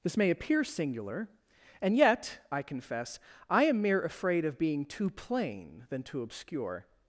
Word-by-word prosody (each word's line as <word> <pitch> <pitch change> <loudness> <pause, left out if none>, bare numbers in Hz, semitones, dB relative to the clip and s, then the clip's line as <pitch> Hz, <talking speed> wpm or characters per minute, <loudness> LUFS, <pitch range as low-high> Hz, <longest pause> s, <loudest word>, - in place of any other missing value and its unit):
This 180 - -3
may 205 -4 +5
appear 305 - +2
singular, 155 - -5 0.5
and 195 +3 +3
yet, 265 -5 +5
I 140 0 -1
confess, 120 -4 -7 0.3
I 255 +6 +6
am 280 -9 +4
mere 195 -2 +4
afraid 170 0 0
of 150 -6 -3
being 150 -3 0
too 195 +4 -3
plain 125 - -5
than 130 -1 -5
too 135 -1 -6
obscure. 115 - -7
170 Hz, 160 wpm, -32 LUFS, 130-210 Hz, 0.5 s, I